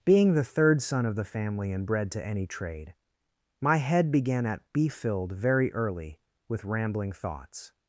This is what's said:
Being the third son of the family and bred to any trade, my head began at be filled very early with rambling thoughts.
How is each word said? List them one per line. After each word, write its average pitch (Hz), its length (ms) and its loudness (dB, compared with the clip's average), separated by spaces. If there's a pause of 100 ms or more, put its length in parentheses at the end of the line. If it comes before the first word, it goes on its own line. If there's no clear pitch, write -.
Being 196 300 6
the 151 100 4
third 156 380 4
son 123 240 0
of 110 100 0
the 107 80 -2
family 104 480 -4
and 95 140 -2
bred 107 280 -2
to - 140 -6
any 101 200 -4
trade, 82 480 -10 (640)
my 147 160 4
head 160 340 2
began 127 360 0
at 107 160 -4 (100)
be 151 160 0
filled 98 440 -4
very 127 420 0
early 87 460 -6 (280)
with 107 160 -4
rambling 104 480 -2
thoughts. - 600 -12 (160)